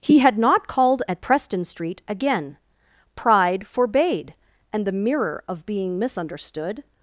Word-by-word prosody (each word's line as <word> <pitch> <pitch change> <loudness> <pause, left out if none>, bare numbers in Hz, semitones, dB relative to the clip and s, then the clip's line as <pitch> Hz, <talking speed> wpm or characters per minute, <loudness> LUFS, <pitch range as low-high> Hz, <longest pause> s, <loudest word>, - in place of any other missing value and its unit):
He 300 0 +7
had 265 -5 +5
not 390 - +4
called 260 0 +3
at 180 -1 -5
Preston 230 -9 +1
Street 170 +2 -7
again. 210 - -2 0.6
Pride 195 -3 +3
forbade, 270 - 0 0.4
and 215 -1 -3
the 195 - -2
mirror 230 +8 -2
of 170 -4 -8
being 190 -3 -4
misunderstood. 180 - -3
210 Hz, 135 wpm, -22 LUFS, 180-260 Hz, 0.6 s, He